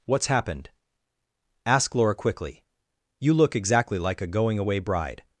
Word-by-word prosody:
"What's 135 +3 +1
happened?" 115 - -2 1.0
ask 135 +3 +3
Laura 110 -5 +2
quickly. - - -5 0.6
"You 150 +4 +3
look 155 -4 +4
exactly 120 -2 +1
like 90 +2 -4
a 95 - -5
going 110 +4 0
away 100 0 -1
bride. 90 -8 -5
110 Hz, 145 wpm, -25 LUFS, 95-125 Hz, 1.0 s, look